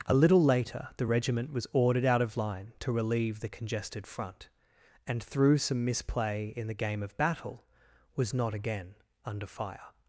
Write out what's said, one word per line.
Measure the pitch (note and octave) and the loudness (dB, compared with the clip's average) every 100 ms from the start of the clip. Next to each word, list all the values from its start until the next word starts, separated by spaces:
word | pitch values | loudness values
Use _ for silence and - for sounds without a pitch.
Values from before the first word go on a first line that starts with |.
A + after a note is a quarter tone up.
| - | 4
A | |
little | C3+ D#3+ F#3 | 6 8 8
later | D3 B2+ A#2 - - - | 6 4 0 -8 -10 -4
the | |
regiment | A#2 A#2 A#2+ A#2+ C3 | 0 2 2 -2 -2
was | C3+ - | -6 -2
ordered | C#3 B2 B2 B2+ | 2 4 4 4
out | A#2+ | 2
of | A#2+ A2+ | 2 -2
line | G#2+ F#2+ G#2 _ | -4 -6 -10 _
to | - | -4
relieve | A#2 A2+ A#2 A2+ G#2+ | -2 0 0 -2 -4
the | A2 | -10
congested | - A2 G#2+ - A2 - | -8 -6 -6 -6 -12 -10
front, | - G2 - - _ _ _ _ _ - | -10 -10 -12 -20 _ _ _ _ _ -6
and | A#2 | -6
through | - C3+ C#3 D3 | -4 4 6 6
some | - B2 | 2 0
misplay | A#2+ A#2+ - A#2+ A2 G#2 G#2+ A#2 | 0 -2 -2 -2 -2 -2 -6 -6
in | A2 | -8
the | |
game | G#2+ G#2+ G#2 | -4 -4 -2
of | G2+ - | -6 -2
battle | D#3 D#3+ - A#2+ _ _ _ _ _ - | -2 -2 -8 -12 _ _ _ _ _ -4
was | A#2 | -2
not | B2 A#2 | 0 -2
again | G#2 A2 G#2 F2+ G2+ _ _ - | -4 -4 -6 -8 -18 _ _ -10
under | G#2 G2+ | -8 -10
fire. | - G2+ F#2+ - _ | -8 -8 -8 -18 _